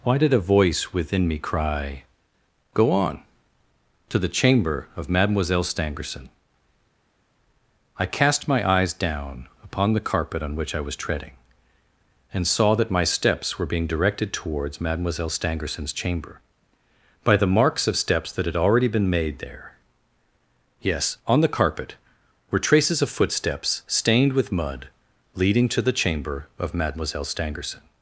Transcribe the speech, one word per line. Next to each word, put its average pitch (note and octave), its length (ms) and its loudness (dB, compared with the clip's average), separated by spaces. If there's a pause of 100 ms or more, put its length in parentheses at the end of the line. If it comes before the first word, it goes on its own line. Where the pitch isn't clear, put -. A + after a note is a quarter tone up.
Why B2 140 2
did C#3 160 4
a A#2+ 60 6
voice F#2+ 540 4
within F#2 340 0
me D#2 100 0
cry: D2 680 -4 (680)
'Go A2+ 180 4
on, F#2+ 300 0 (880)
to - 80 -2
the F2+ 160 0
chamber E2 640 2
of E2 160 -6
Mademoiselle F#2 520 2
Stangerson!' D2+ 680 -6 (1700)
I F#2+ 80 0
cast - 420 0
my A#2+ 180 2
eyes F#2 280 4
down C#2 520 -6 (160)
upon G2+ 300 -2
the - 160 -2
carpet D#2+ 320 -2
on D2 140 -6
which D#2 200 -6
I D#2 60 -4
was D2 160 -6
treading - 360 -6 (1000)
and F2+ 140 -2
saw G#2+ 300 4
that G#2 200 0
my F2 80 2
steps - 540 -2
were F2 80 -2
being E2 220 -2
directed F2+ 440 0
towards D2 480 -6
Mademoiselle E2 500 -2
Stangerson's D#2 640 -6
chamber - 480 -6 (840)
by G#2 100 6
the F#2+ 180 2
marks C3 320 2
of G2+ 120 0
steps - 340 0
that F2 140 -4
had E2 100 -4
already A2 320 4
been G#2 220 0
made D#2+ 300 0
there. - 360 -14 (1040)
Yes, E2 380 -2 (100)
on B2+ 140 4
the D#3+ 120 0
carpet - 420 0 (560)
were G2 80 2
traces D3+ 420 2
of C3 80 0
footsteps - 760 -2
stained B2+ 460 2
with C3 180 0
mud C#2+ 380 -4 (480)
leading G2+ 320 4
to - 140 0
the B2 160 0
chamber D2 500 -2 (100)
of E2+ 160 -4
Mademoiselle D#2 520 -4
Stangerson. - 560 -6 (200)